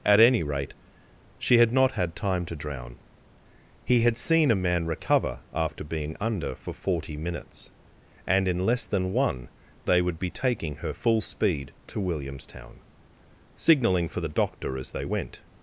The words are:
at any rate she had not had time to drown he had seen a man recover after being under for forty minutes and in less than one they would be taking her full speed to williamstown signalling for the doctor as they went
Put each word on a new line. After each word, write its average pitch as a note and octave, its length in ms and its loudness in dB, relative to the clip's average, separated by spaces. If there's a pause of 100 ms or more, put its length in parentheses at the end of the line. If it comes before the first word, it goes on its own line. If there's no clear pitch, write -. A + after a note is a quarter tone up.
at G#2 160 6
any A2+ 240 6
rate C#2+ 300 -2 (640)
she - 200 2
had A#2 140 4
not C3 220 2
had F2 220 -2
time F#2 320 0
to E2+ 80 -4
drown C2 460 -8 (840)
he B2 160 4
had A2+ 160 2
seen D#3+ 340 2
a G#2+ 40 6
man F2+ 300 0
recover E2 680 -2
after D#2+ 300 -2
being D#2 380 -4
under E2+ 340 -2
for - 180 -8
forty E2 440 -2
minutes - 540 -6 (540)
and F#2+ 220 0
in F2+ 180 0
less A#2+ 220 0
than F#2 260 0
one E2 380 -2 (340)
they F2+ 160 4
would F2 180 0
be F2+ 120 -2
taking E2+ 460 -4
her D#2 160 -4
full A2+ 320 2
speed D2+ 500 -2 (160)
to - 120 -6
williamstown C2+ 840 -6 (760)
signalling G2 520 2
for - 120 -4
the D#2+ 80 -2
doctor D2+ 500 -2
as C2+ 140 -8
they C#2+ 140 -4
went D#2+ 400 -4 (200)